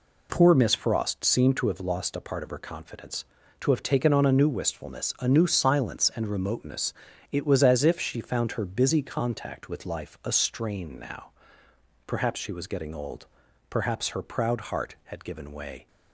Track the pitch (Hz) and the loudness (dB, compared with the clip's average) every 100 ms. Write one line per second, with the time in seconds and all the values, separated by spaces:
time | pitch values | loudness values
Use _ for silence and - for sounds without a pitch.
0 | _ _ _ - 175 151 113 - 120 90 | _ _ _ 6 8 8 6 2 0 0
1 | - - - - 127 131 113 90 92 90 | 0 -4 -2 2 2 2 -2 -2 -2 -2
2 | - 87 - 87 76 76 - 80 - - | -4 -8 -6 -6 -6 -10 -10 -12 -12 -16
3 | - - - _ _ _ - 127 - 139 | -12 -12 -12 _ _ _ 0 0 2 2
4 | 156 143 139 135 151 110 80 - 73 62 | 4 4 4 4 4 2 -2 -4 -12 -8
5 | - - 127 143 175 - 135 143 107 67 | -8 -2 4 4 4 2 2 2 -2 -2
6 | - - 107 101 95 113 76 - - - | -2 -2 -2 -2 -2 -4 -6 -6 -8 -8
7 | - - - 143 147 135 127 127 147 175 | -20 -20 -6 -4 2 6 8 8 4 2
8 | - 123 - 120 117 - 95 101 131 160 | -4 -6 -4 -2 -2 -2 -4 2 2 2
9 | - - 123 113 - 67 - 87 90 82 | -2 -4 -2 -4 -8 -12 -10 -8 -6 -6
10 | 76 - - - - - 113 101 82 64 | -8 -10 -4 -2 -2 -4 -6 -4 -8 -10
11 | 57 - - _ - - _ _ _ _ | -12 -12 -14 _ -20 -20 _ _ _ _
12 | - 117 123 - - 87 85 92 78 80 | -6 -2 -2 -2 -8 -8 -6 -6 -6 -6
13 | 71 64 - _ _ _ _ 117 110 113 | -8 -10 -16 _ _ _ _ -2 -2 -2
14 | - 98 - - 117 123 - 82 - - | -4 -6 -6 -2 0 -2 -4 -6 -6 -12
15 | - 90 - 78 73 73 73 65 _ _ | -14 -12 -10 -10 -10 -10 -10 -12 _ _
16 | _ | _